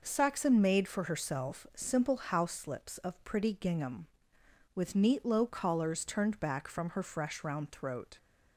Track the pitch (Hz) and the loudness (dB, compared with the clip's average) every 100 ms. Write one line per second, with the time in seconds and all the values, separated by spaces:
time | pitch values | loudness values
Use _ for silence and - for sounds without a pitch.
0 | - - 277 - 294 233 190 196 190 - | -4 2 2 4 4 6 6 4 2 -4
1 | 170 156 - 139 131 - - - - 254 | -4 -4 -2 -4 -4 -8 -16 -10 0 2
2 | 247 254 - 180 175 - - 135 - - | 4 0 0 0 0 -4 -8 -8 -8 -8
3 | 180 - - 208 220 202 185 170 135 123 | -8 -8 -4 0 0 0 -2 0 -2 -6
4 | 160 _ _ _ - _ _ - 175 196 | -14 _ _ _ -20 _ _ -4 0 4
5 | 208 277 240 220 233 - 185 165 160 165 | 6 4 2 2 2 0 0 0 0 -2
6 | - - 208 208 151 135 - - 170 190 | -4 0 0 0 -2 -4 -4 -6 -4 -4
7 | 180 - 151 - 160 147 143 - 135 123 | -6 -6 -6 -6 -6 -6 -8 -8 -6 -6
8 | - - _ _ _ | -10 -18 _ _ _